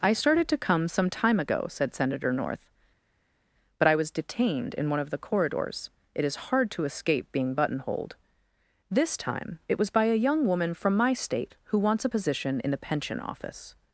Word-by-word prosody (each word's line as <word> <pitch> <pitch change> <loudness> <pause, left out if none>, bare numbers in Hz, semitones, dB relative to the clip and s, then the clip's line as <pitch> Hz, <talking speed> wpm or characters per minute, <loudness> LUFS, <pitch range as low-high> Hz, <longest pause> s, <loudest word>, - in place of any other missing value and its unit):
"I 190 +3 +6
started 310 +8 +4
to 305 - +2
come 180 - +2
some 185 +2 +1
time 225 +1 +3
ago," 150 - -1
said 140 -3 -2
Senator 135 -1 0
North, 130 - -4 1.1
"but 160 - +7
I 155 0 +7
was 155 0 -1
detained 240 +9 -2
in 150 - -1
one 145 0 +1
of 145 - -5
the - - -3
corridors. - - -2 0.3
It - - -1
is 145 -1 -3
hard 260 -4 +2
to 165 - -3
escape 145 0 -1
being 130 -1 0
buttonholed. 135 -2 -2 0.7
This 275 +11 +2
time 180 -7 -6
it - - +1
was 210 +1 +1
by 220 +1 +4
a 225 0 +3
young 285 +2 +3
woman 175 -3 +1
from 195 +3 +1
my 245 +4 +4
State - - -4
who 210 - +1
wants 215 +3 +2
a 245 -3 0
position 145 - -1
in 140 - -1
the 140 - -4
Pension 150 -2 -3
Office. - - -10
180 Hz, 195 wpm, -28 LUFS, 145-225 Hz, 1.1 s, but